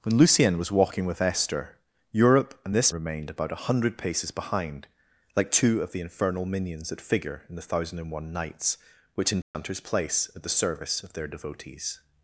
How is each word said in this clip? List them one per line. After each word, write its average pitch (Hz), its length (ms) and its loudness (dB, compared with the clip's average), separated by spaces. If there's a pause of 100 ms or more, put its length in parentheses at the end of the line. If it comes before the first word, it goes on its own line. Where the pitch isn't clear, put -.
When 113 140 4
Lucien 131 400 8
was 87 140 -2
walking 98 340 2
with 90 160 -2
Esther, 87 560 -2 (340)
Europe 123 540 6
and 98 100 -2
this 113 200 2
remained 80 400 -6
about 78 220 -4
a 80 100 -10
hundred 113 380 0
paces 85 320 -4
behind, 80 560 -6 (480)
like 98 160 2
two 113 280 4
of 87 120 -4
the 92 80 -4
infernal 92 440 -2
minions 90 460 -4
that - 100 -8
figure 76 480 -2
in 87 60 -12
the 82 80 -10
Thousand 85 380 -4
and 82 100 -8
One 78 220 -8
Nights, - 460 -6 (360)
which - 180 0
enchanters 92 480 -6
place - 540 -2
at - 80 -16
the - 140 -4
service 78 480 -2
of 92 80 -16
their 80 160 -6
devotees. 73 720 -10 (240)